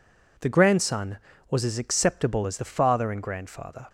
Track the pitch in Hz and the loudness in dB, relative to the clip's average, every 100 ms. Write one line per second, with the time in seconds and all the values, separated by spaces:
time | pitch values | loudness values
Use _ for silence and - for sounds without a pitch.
0 | _ _ _ _ 135 160 196 190 - 113 | _ _ _ _ 0 6 6 4 0 -4
1 | 98 104 _ _ _ 135 117 110 120 - | -6 -10 _ _ _ -2 -2 -4 -4 0
2 | 180 - 131 110 98 - - - 131 120 | 0 0 -2 0 -4 -6 -8 0 2 2
3 | 113 101 98 95 92 - 95 - 131 | 0 -4 -6 -8 -10 -14 -16 -16 -18